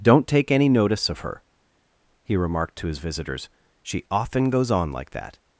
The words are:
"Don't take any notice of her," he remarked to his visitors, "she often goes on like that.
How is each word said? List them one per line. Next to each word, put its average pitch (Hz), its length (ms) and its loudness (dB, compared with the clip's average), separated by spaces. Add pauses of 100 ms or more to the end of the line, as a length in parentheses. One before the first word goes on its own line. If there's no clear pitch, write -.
"Don't 120 260 6
take 143 240 0
any 139 160 4
notice 107 420 2
of 85 100 -8
her," - 240 -12 (800)
he 107 120 -2
remarked 85 420 -2
to - 100 -8
his 76 120 -6
visitors, 76 500 -8 (340)
"she - 260 -8
often 131 400 0
goes 127 220 0
on 87 200 0
like 65 200 -10
that. - 260 -12 (220)